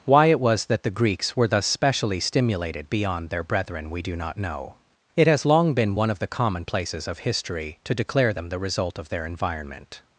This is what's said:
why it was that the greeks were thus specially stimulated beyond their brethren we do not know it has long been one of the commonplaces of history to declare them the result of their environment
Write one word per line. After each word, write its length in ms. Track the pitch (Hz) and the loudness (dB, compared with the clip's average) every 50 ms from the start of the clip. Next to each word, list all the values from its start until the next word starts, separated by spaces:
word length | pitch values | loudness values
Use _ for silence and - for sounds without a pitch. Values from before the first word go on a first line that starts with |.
| _ | _
why 220 | 131 135 147 156 | 6 6 6 8
it 120 | 160 160 131 | 6 4 4
was 260 | 127 117 113 104 - | 4 2 2 2 2
that 180 | - 120 - - | 0 -2 0 0
the 60 | 120 | -4
greeks 460 | 95 101 120 107 95 - - - - | 0 2 2 2 2 0 -4 -4 2
were 120 | 131 120 | 2 2
thus 180 | 104 110 104 98 | 4 4 2 2
specially 540 | - - - 147 139 131 - - 107 95 87 | 0 0 2 2 2 2 2 0 -2 -2 -2
stimulated 720 | - - - 139 123 117 104 87 85 82 78 76 76 - | -2 0 2 2 2 2 0 0 -2 -4 -6 -8 -6 -4
beyond 400 | 117 107 104 98 90 85 85 80 | -2 0 0 0 -2 -4 -4 -4
their 140 | - 85 85 | -4 -6 -2
brethren 460 | - 110 98 95 - 87 80 78 78 | 0 0 0 0 -2 -6 -8 -6 -6
we 120 | 80 87 | -6 -6
do 160 | 85 95 87 | -4 -4 -4
not 220 | 85 82 82 - | -4 -4 -6 -6
know 380 | - 98 87 76 71 65 - - _ _ _ _ _ _ _ _ | -6 -6 -6 -6 -8 -10 -12 -14 _ _ _ _ _ _ _ _
it 100 | 170 156 | 4 4
has 180 | 156 156 131 - | 4 4 2 4
long 300 | 147 151 165 170 165 131 | 4 4 6 4 4 2
been 220 | 123 113 101 98 | 2 2 2 2
one 160 | 104 110 110 | 2 2 0
of 80 | 107 - | 0 -2
the 100 | 113 - | -4 -6
commonplaces 800 | - - 123 110 92 87 87 - - 98 87 - - 80 - 98 | -2 -2 0 0 0 -2 -4 -4 -4 -4 -4 -4 -8 -8 -6 -8
of 120 | 85 - | -8 -4
history 580 | - 123 110 - - - 90 80 78 78 78 _ _ | -4 -4 -4 -4 -4 -6 -6 -6 -6 -8 -10 _ _
to 100 | - 127 | -4 -2
declare 400 | 104 110 - - 139 127 113 | -2 -2 0 0 2 2 2
them 160 | 101 - 85 87 | 0 -2 -6 -6
the 100 | 90 90 | -6 -4
result 400 | 95 98 - - 95 87 - - | -4 -4 -2 -2 -2 -2 -4 -8
of 100 | 80 - | -8 -6
their 160 | - 87 80 | -6 -6 -4
environment 760 | 82 85 82 101 90 82 78 73 71 69 69 71 _ - - _ _ _ | -6 -4 -4 -4 -4 -4 -6 -8 -10 -12 -14 -16 _ -20 -20 _ _ _